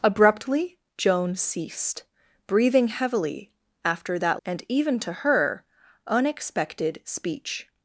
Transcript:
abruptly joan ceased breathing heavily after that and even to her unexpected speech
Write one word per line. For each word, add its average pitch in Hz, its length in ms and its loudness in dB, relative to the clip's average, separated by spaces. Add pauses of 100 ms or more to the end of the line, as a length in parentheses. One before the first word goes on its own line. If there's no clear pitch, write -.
abruptly 214 760 2 (180)
joan 180 380 0
ceased - 680 -8 (420)
breathing 240 400 4
heavily 220 640 -4 (340)
after 170 320 -2
that 170 280 0
and 180 220 -6
even 269 340 0
to 170 120 -6 (100)
her 226 400 2 (420)
unexpected 196 1000 -2
speech - 640 -8 (160)